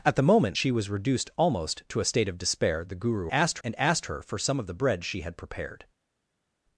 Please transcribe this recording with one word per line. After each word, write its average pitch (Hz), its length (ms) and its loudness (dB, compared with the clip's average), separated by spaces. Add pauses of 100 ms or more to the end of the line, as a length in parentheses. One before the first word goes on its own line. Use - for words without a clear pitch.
At 147 120 4
the 135 80 4
moment 160 340 6
she - 160 0
was 104 220 0
reduced 104 460 0
almost 113 500 0
to 120 120 -2
a 95 60 0
state 110 220 2
of 87 100 -6
despair 87 460 0
the 95 100 -10
Guru 101 380 -2
asked, 160 320 0
and - 160 -6
asked 156 280 0
her 73 140 -6
for - 180 -8
some 135 200 -2
of 104 80 -6
the 87 80 -8
bread 95 300 0
she 95 160 -6
had 85 160 -8
prepared. - 480 -10 (920)